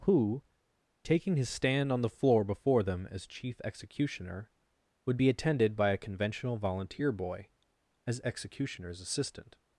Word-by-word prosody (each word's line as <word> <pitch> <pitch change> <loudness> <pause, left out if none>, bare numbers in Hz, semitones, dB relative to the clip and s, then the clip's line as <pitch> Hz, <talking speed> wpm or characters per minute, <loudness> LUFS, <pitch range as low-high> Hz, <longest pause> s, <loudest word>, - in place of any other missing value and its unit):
Who, 130 - +4 0.6
taking 170 +3 +3
his 130 -5 +1
stand 135 0 +2
on 125 -1 +2
the 115 - +2
floor 115 -3 +5
before 115 +5 +3
them 95 -1 -3
as 95 -3 -9
chief 125 -1 -9
executioner, 105 -3 -5 0.6
would 125 -1 +1
be 130 +1 +5
attended 130 -5 +3
by 105 -1 +4
a 100 - +1
conventional 105 +4 -3
volunteer 100 +7 -1
boy 90 -4 -7 0.6
as 120 0 -2
executioner's 100 -6 -6
assistant. 135 +9 -4
115 Hz, 140 wpm, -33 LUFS, 100-135 Hz, 0.6 s, floor